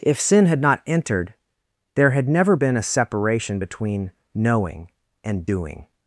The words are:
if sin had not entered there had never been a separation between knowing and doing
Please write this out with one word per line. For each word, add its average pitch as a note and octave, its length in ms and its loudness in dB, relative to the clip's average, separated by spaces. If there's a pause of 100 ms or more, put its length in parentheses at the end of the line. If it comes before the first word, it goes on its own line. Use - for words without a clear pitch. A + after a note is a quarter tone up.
if D3 180 0
sin G3+ 280 4
had D#3 140 2
not C#3 240 2
entered G#2 500 -2 (600)
there C#3 160 4
had C3 180 0
never F3+ 260 2
been C3 240 2
a G#2+ 60 -2
separation A2 760 -2
between G2 540 -6 (220)
knowing G#2 560 -2 (340)
and G2 220 -6
doing F2 440 -6 (200)